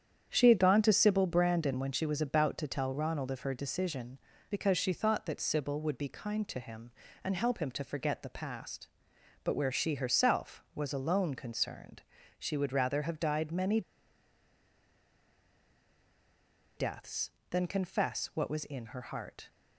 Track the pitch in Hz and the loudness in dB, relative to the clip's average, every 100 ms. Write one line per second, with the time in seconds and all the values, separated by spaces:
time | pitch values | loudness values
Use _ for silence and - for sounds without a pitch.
0 | _ _ _ - 247 214 185 208 214 196 | _ _ _ 6 8 8 8 6 6 6
1 | 214 190 185 170 175 175 147 127 135 - | 4 4 2 4 4 2 0 0 -2 -2
2 | 156 147 143 156 151 - 143 - 131 135 | -2 0 0 2 2 -2 -4 -2 -2 -2
3 | 156 160 131 131 139 127 143 - 185 139 | -2 -2 -4 -4 -4 -4 -4 -2 -2 -4
4 | 120 131 _ - _ 202 202 180 - 175 | -8 -12 _ -20 _ -2 2 2 0 0
5 | 220 220 - - - 156 143 147 156 131 | 0 0 -2 -4 0 0 0 -2 -2 -2
6 | 139 - 208 214 208 - 120 113 120 - | -6 -6 -4 -4 -2 -6 -8 -12 -12 -18
7 | - - - 180 240 240 139 - 143 143 | -20 -8 -4 0 0 0 -2 -4 -6 -2
8 | 147 123 - - 147 120 - - - _ | -2 -2 -6 -8 -8 -8 -8 -12 -14 _
9 | _ _ - _ - - 135 - 160 135 | _ _ -20 _ -2 0 0 0 -2 -2
10 | 123 - 254 131 - - _ - 147 139 | 0 2 4 2 -2 -18 _ -6 -4 -2
11 | 135 196 175 135 117 113 - - - - | 0 0 0 -4 -6 -4 -4 -6 -14 -18
12 | _ - - _ - 147 139 135 127 143 | _ -20 -20 _ -4 -2 0 2 2 0
13 | 147 160 156 151 156 170 190 220 - _ | -2 -2 -2 0 -2 -2 0 0 -2 _
14 | _ _ _ _ _ _ _ _ _ _ | _ _ _ _ _ _ _ _ _ _
15 | _ _ _ _ _ _ _ _ _ _ | _ _ _ _ _ _ _ _ _ _
16 | _ _ _ _ _ _ _ _ 123 - | _ _ _ _ _ _ _ _ -4 -4
17 | - - - _ _ 180 180 196 185 - | -10 -8 -8 _ _ 0 2 0 0 0
18 | 143 - - - - 151 - 135 113 131 | 0 -2 -4 -2 -2 -2 -4 -8 -6 -10
19 | - 127 101 - - _ _ | -6 -8 -8 -12 -20 _ _